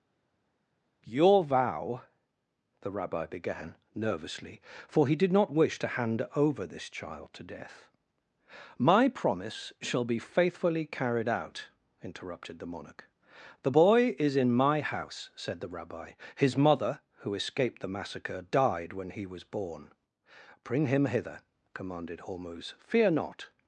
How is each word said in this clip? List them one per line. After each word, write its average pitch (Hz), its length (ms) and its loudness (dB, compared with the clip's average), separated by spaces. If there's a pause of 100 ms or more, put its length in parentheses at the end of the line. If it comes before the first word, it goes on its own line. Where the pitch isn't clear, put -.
(1040)
"Your 175 400 6
vow..." 120 580 0 (800)
the 101 100 -6
rabbi 87 340 -4
began, 87 520 -8 (180)
nervously, 92 680 -6 (260)
for 147 200 4
he 151 80 2
did 180 160 2
not 196 180 4
wish 151 300 2
to - 180 -4
hand 113 300 -2 (100)
over 143 300 0
this - 240 -14
child 78 440 -12
to 87 100 -16
death. - 460 -16 (880)
"My 196 300 6
promise 107 640 -2 (100)
shall 123 220 -2
be 117 160 0
faithfully 170 680 0
carried 120 420 -2
out," 95 420 -4 (320)
interrupted 85 580 -12
the 85 60 -10
monarch. 85 420 -12 (540)
"The 135 100 0
boy 208 500 6
is 143 180 2
in 123 160 4
my 143 280 4
house," - 540 -8
said 92 260 -8
the 98 80 -8
rabbi. 85 440 -12 (240)
"His 131 200 2
mother, 139 440 2 (180)
who 101 160 -4
escaped - 460 -4
the 95 120 -6
massacre, 95 500 -10
died 95 500 0
when 92 180 -8
he 101 160 -8
was 90 160 -12
born." 82 480 -8 (720)
"Bring 143 240 0
him 139 180 2
hither," 87 360 -2 (320)
commanded 87 480 -10
Hormuz. 87 580 -12
"Fear 226 320 4
not." 120 380 -2 (180)